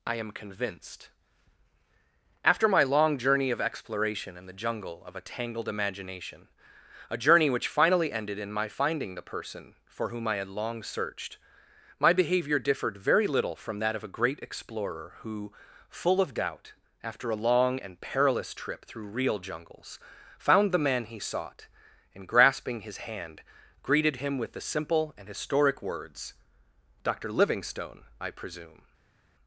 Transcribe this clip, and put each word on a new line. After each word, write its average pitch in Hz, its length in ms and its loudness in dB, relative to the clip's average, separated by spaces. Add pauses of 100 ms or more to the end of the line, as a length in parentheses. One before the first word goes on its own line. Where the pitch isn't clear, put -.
I 117 100 0
am 110 160 -6
convinced." 101 760 -8 (1300)
After 196 240 4
my 190 140 6
long 143 380 6
journey 135 320 2
of 113 100 -2
exploration 107 720 -4
in 92 120 -14
the 92 120 -14
jungle 98 460 -6
of 92 100 -14
a 92 60 -8
tangled 117 480 -6
imagination, 95 760 -6 (640)
a 117 80 -2
journey 151 320 8
which 123 160 0
finally 170 440 4
ended 104 280 -4
in 104 120 -6
my 107 160 -2
finding 135 460 -2
the 87 80 -8
person 85 540 -10 (100)
for - 240 -6
whom 117 180 -6
I 107 100 0
had 98 100 -4
long 110 340 -4
searched, - 560 -8 (640)
my 160 140 8
behavior 160 440 2
differed 123 400 0
very 160 300 2
little 113 280 0
from 107 220 -6
that 110 180 0
of 107 80 -6
a 98 120 -12
great 127 240 0
explorer 90 800 -8
who, 107 340 -8 (340)
full 185 320 0
of 156 140 0
doubt 90 400 -6 (300)
after 117 260 -6
a 110 120 0
long 123 380 4
and 92 220 -12
perilous 131 540 0
trip - 300 -10
through 104 280 -10
real 120 240 0
jungles, 87 600 -12 (400)
found 190 320 6
the 170 80 4
man 131 260 2
he 113 140 -12
sought - 480 -6 (480)
and, 95 120 -14
grasping 123 540 4
his 101 160 -10
hand, 87 460 -10 (400)
greeted 151 320 2
him 143 240 -2
with 113 140 -4
the 120 80 -8
simple 156 540 0
and 101 120 -14
historic 139 560 2
words, 80 500 -6 (720)
"Doctor 107 280 -2
Livingstone, 104 760 -2 (140)
I 92 120 -6
presume?" 85 560 -14 (600)